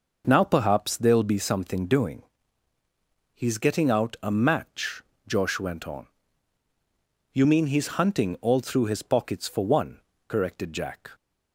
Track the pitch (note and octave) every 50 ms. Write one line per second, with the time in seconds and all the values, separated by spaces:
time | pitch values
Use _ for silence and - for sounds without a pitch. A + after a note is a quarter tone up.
0 | _ _ _ _ _ B2 C3 D#3+ G3 - - D3 G#2 G#2 G2+ G#2 - - - -
1 | A2+ A#2 A#2 A#2 A2 G#2 G#2+ G2 - - A2 F#2+ F#2 - G2+ F#2 F#2 F2+ B2+ C#3+
2 | A#2+ D#2+ B1+ A#1+ - _ _ _ _ _ _ _ _ _ _ _ _ _ _ _
3 | _ _ _ _ _ _ _ _ A#2+ A#2+ A2 A2 - D3 D3 - D#3+ C3+ A2+ G#2+
4 | A2+ A#2 - _ - G#2+ G#2 G#2+ A#2 D3 E3 C3 - _ _ - - - - -
5 | _ _ _ _ _ - - G2+ F#2+ F2+ - - F#2+ F2+ F2 D#2+ - E2+ D2 C2
6 | A1 _ _ _ _ _ _ _ _ _ _ _ _ _ _ _ _ _ _ _
7 | _ _ _ _ _ _ _ C3 C3+ D3 D#3 D#3+ D#3+ C#3 C#3 D3 C#3 - - -
8 | F3+ G3+ G3+ - A2+ F2+ F2 - - A2+ B2 C3 A#2+ - - C3+ A#2+ G#2 G#2+ -
9 | - _ C3 A#2+ - - G#2 F2+ - - - A2+ G2 G2+ C#3+ D3+ F2+ C2+ A#1+ -
10 | _ _ _ _ _ _ - A2 F#2 F2+ _ - F#2 E2+ D#2 F2+ D#2+ C2+ - _
11 | _ - - _ _ _ _ _ _ _